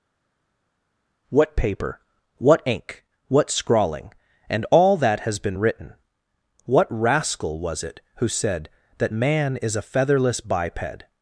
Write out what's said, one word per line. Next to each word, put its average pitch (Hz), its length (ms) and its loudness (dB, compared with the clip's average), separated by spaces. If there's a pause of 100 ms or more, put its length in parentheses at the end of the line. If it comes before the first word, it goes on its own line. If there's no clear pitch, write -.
(1300)
What 147 260 2
paper! 95 440 -2 (380)
What 139 260 4
ink! - 400 -6 (240)
What 139 220 2
scrawling! 95 600 -2 (360)
And 104 220 -2
all 185 280 6
that 110 220 0
has 104 180 -4
been 95 200 -6
written! - 380 -2 (720)
What 139 240 2
rascal 113 680 -2
was 82 240 -6
it - 180 -12 (160)
who 117 120 -2
said 90 400 -4 (300)
that 110 140 -2
man 135 460 -2
is 110 180 -6
a 104 60 -4
featherless 131 600 0
biped? 85 640 -6 (160)